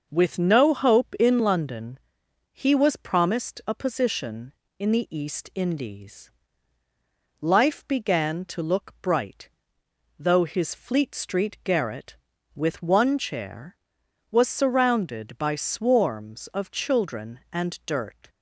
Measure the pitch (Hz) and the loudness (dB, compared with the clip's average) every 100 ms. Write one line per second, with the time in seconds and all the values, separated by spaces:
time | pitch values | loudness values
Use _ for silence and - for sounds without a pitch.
0 | _ 151 180 - 175 220 302 277 269 226 | _ 0 0 2 4 6 6 4 4 4
1 | - - 240 247 214 180 143 117 113 131 | 2 2 2 4 2 0 -2 -8 -10 -14
2 | _ _ _ _ _ _ 269 285 294 - | _ _ _ _ _ _ 0 4 2 0
3 | - 180 175 247 - - - 220 262 - | -2 0 2 0 -6 -10 -8 -4 -4 -2
4 | 247 - 120 110 123 _ _ _ 208 226 | -2 -2 -6 -8 -12 _ _ _ 0 0
5 | - 156 147 - - - 180 160 117 101 | -2 -6 -6 -8 -10 -4 -4 -2 -6 -10
6 | 98 - - _ _ _ _ _ _ _ | -16 -20 -20 _ _ _ _ _ _ _
7 | _ _ _ _ 156 190 277 - - 262 | _ _ _ _ 2 4 4 0 -4 -4
8 | 208 170 156 165 185 - 160 190 - _ | 0 0 0 -4 -8 -6 -2 -2 -4 _
9 | 185 156 101 - - _ _ _ _ _ | -2 0 -2 -12 -20 _ _ _ _ _
10 | _ _ 156 180 165 196 160 - - 269 | _ _ 2 2 2 -2 -4 -8 -2 0
11 | 285 - - 180 208 - - 170 117 120 | 0 -6 -4 -2 -2 -6 -2 0 0 -6
12 | - _ _ _ _ - 160 - 165 190 | -14 _ _ _ _ -4 -4 -2 2 4
13 | 254 277 - 131 98 95 147 _ _ _ | 4 0 -4 -8 -8 -10 -16 _ _ _
14 | _ _ _ 226 247 - 269 262 254 233 | _ _ _ 2 2 2 2 2 2 0
15 | 180 113 110 127 151 151 - - 233 254 | -2 -8 -10 -4 -4 -2 -6 -4 2 2
16 | 160 107 107 110 - 196 196 - - 254 | 2 -2 -12 -16 -8 -8 -6 -8 0 0
17 | 185 117 110 120 _ 175 175 - - 143 | 0 -6 -10 -14 _ -4 -4 -6 -4 -4
18 | 107 _ - _ | -4 _ -20 _